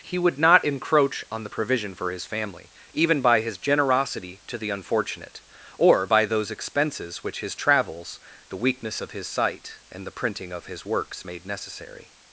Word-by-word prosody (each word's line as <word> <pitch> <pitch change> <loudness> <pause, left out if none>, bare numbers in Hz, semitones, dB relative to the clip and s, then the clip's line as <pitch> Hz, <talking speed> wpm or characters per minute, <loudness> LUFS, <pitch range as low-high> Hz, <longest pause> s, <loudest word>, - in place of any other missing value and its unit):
He 180 - -5
would 175 -5 +1
not 170 +3 +8
encroach 140 0 +2
on 110 0 -6
the 105 - -9
provision 105 -2 -2
for 90 0 -4
his 90 -1 -6
family, 105 -4 -6 0.2
even 165 -2 +3
by 120 -3 +6
his 110 -3 -5
generosity 130 -7 +1
to 120 - -7
the 105 -1 -4
unfortunate, 100 -2 -3 0.4
or 95 - +6
by 110 +1 +5
those 110 0 -1
expenses 140 - -3
which - - -6
his - - -5
travels, 85 +1 +1 0.3
the 95 - -8
weakness 125 -1 -1
of - - -9
his - - -7
sight, - - -3
and 95 +1 -12
the - - -7
printing 100 -6 -5
of 90 - -9
his - - -10
works - - -4
made 90 0 -11
necessary. 100 0 -10
110 Hz, 180 wpm, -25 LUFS, 95-135 Hz, 0.4 s, not